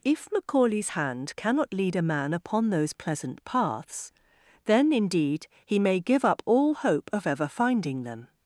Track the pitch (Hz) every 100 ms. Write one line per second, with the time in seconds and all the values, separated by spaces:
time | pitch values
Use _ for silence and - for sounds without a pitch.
0 | 262 302 - 415 - 269 247 214 202 175
1 | 143 123 139 - 208 277 - 185 190 180
2 | 165 151 139 170 - 214 226 175 151 -
3 | - 151 131 - - 254 196 110 - -
4 | - _ _ _ _ _ - 220 302 269
5 | 202 180 147 151 - _ _ 202 196 190
6 | 175 262 226 - - 240 294 302 262 151
7 | - 208 170 143 147 - 240 247 160 131
8 | 120 113 117 _